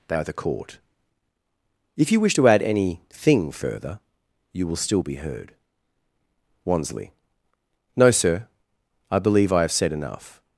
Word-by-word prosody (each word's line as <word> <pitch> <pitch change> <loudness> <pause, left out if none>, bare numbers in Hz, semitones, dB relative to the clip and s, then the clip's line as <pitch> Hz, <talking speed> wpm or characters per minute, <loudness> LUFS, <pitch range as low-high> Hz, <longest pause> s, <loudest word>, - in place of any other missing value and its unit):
They - - -4
are - - -2
the - - -9
Court. - - -8 1.2
If 150 +6 +1
you 225 - +5
wish 210 -4 +2
to 145 -5 +5
add 105 -3 +6
any 95 -5 -2
thing 130 - +2
further - - -9 0.5
you 90 0 -5
will 85 0 -5
still - - 0
be 70 - -9
heard. 70 - -12 1.1
Wansley. 85 -5 -4 0.8
No 125 0 +7
sir, 105 -1 +1 0.6
I 95 - +2
believe 100 -1 +2
I 90 - +4
have 80 - -2
said 80 -1 0
enough. 75 -3 -11
95 Hz, 150 wpm, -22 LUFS, 85-120 Hz, 1.2 s, No